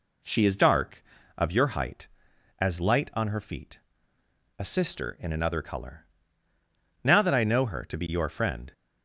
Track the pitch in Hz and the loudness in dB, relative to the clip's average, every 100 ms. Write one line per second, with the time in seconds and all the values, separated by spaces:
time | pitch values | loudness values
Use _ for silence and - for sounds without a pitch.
0 | _ _ - - 101 95 160 80 - - | _ _ -4 2 4 6 4 4 -2 -12
1 | _ - _ - 82 92 135 87 62 - | _ -20 _ -2 0 2 0 0 -6 -8
2 | - - _ _ _ _ 95 85 90 127 | -20 -20 _ _ _ _ -2 0 2 2
3 | 143 113 107 104 - 73 - - _ _ | 0 -4 -4 -4 -8 -12 -12 -20 _ _
4 | _ _ _ _ _ - 101 - 180 - | _ _ _ _ _ -6 -2 0 -2 -4
5 | 60 - 85 80 82 82 - 65 62 - | -8 -6 -6 -2 0 -2 -6 -10 -10 -16
6 | _ _ _ _ _ _ _ _ _ _ | _ _ _ _ _ _ _ _ _ _
7 | 127 180 185 131 110 120 127 71 - 80 | 2 4 4 2 4 2 0 -4 -8 -6
8 | 87 85 78 - 110 58 65 _ _ _ | -2 -2 -2 -2 -4 -4 -12 _ _ _